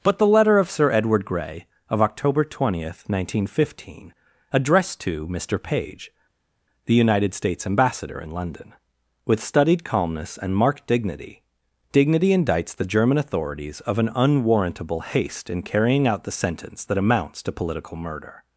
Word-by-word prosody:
But 200 +1 +3
the 210 - +5
letter 215 0 +7
of 195 -2 +3
Sir 150 -6 +3
Edward 110 -2 +2
Grey - - -6 0.2
of 110 0 -1
October 140 +8 +2
twentieth, 95 - -4
nineteen 100 +1 -2
fifteen, 150 +8 -4 0.4
addressed 170 +8 +3
to 80 -4 -5
Mister 90 -1 -4
Page, - - -6 0.8
the 115 - +3
United 105 -5 +4
States 90 - -3
Ambassador 125 +6 0
in 80 -2 -11
London, 85 -3 -9 0.5
with 110 -1 +2
studied 165 +4 +3
calmness 80 -3 -3
and 95 0 -3
marked 140 +6 +1
dignity 115 -6 -3 0.5
dignity 160 +6 +4
indicts 170 - +1
the 95 - -4
German 115 +9 +3
authorities 75 - -5
of - - -3
an 115 0 +2
unwarrantable 115 - +1
haste - - -4
in 90 0 -4
carrying 120 +9 +2
out 105 -5 0
the - - -8
sentence - - -5
that 100 - -2
amounts 110 +4 0
to - - -4
political - - -7
murder. 80 -3 -11
110 Hz, 150 wpm, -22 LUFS, 90-145 Hz, 0.8 s, letter